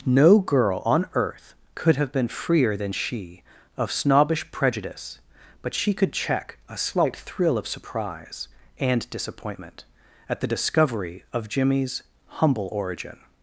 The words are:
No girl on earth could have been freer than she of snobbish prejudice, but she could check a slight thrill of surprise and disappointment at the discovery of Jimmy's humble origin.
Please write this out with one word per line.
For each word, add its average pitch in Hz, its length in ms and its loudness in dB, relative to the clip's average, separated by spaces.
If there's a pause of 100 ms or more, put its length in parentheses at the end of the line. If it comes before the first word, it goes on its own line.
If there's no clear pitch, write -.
No 143 340 8
girl 120 440 2
on 147 300 2
earth - 400 -4 (220)
could 156 200 2
have 139 160 -2
been 127 160 0
freer 123 480 0
than 98 160 -4
she 92 520 -8 (340)
of 113 140 -2
snobbish 147 600 2
prejudice, - 680 -4 (420)
but 127 120 -6
she - 200 -2
could 185 180 0
check - 460 -4 (100)
a 107 100 -12
slight - 380 0
thrill 165 420 0
of 101 100 -4
surprise - 800 -8 (320)
and 127 300 0
disappointment 101 760 -10 (420)
at - 140 -4
the 135 60 -2
discovery 110 840 0
of 110 180 -4
Jimmy's 135 540 0 (240)
humble 117 440 0
origin. 92 460 -6 (260)